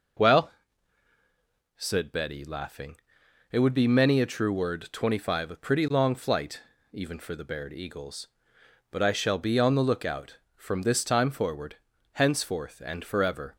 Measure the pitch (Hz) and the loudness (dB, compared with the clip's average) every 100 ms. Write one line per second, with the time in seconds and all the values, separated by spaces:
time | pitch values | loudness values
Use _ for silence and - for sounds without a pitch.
0 | _ - 110 143 160 _ _ _ _ _ | _ 4 6 6 4 _ _ _ _ _
1 | _ _ _ _ _ _ _ _ - 95 | _ _ _ _ _ _ _ _ -2 -2
2 | 76 85 76 71 71 76 73 - 71 - | 0 -4 -4 -8 -10 -8 -10 -12 -14 -16
3 | _ _ _ _ _ 113 131 131 120 123 | _ _ _ _ _ 2 2 4 4 6
4 | 135 139 123 - 107 98 87 85 - - | 6 4 0 0 -2 0 -2 -4 -10 -4
5 | 113 107 - 85 82 87 - 143 151 139 | -2 -2 -2 -4 -4 -12 -2 0 2 2
6 | 135 127 - 95 73 - - _ _ 104 | 2 0 0 -2 -2 -12 -18 _ _ -10
7 | 87 82 - 80 71 78 71 76 90 82 | -8 -10 -10 -10 -8 -8 -8 -10 -10 -12
8 | 69 - - _ _ _ - _ _ 92 | -12 -14 -16 _ _ _ -20 _ _ 2
9 | 101 101 110 95 107 120 123 139 131 120 | 2 4 0 0 2 4 4 4 2 0
10 | 87 71 - - _ _ - 95 104 120 | -2 -6 -10 -20 _ _ -4 0 2 0
11 | - 120 131 135 95 73 73 - _ _ | 2 2 2 0 -4 -4 -12 -16 _ _
12 | _ - 139 147 - 87 71 - 62 85 | _ 2 2 2 -4 -6 -6 -12 -10 -10
13 | - 104 95 69 69 | -4 0 0 -2 -12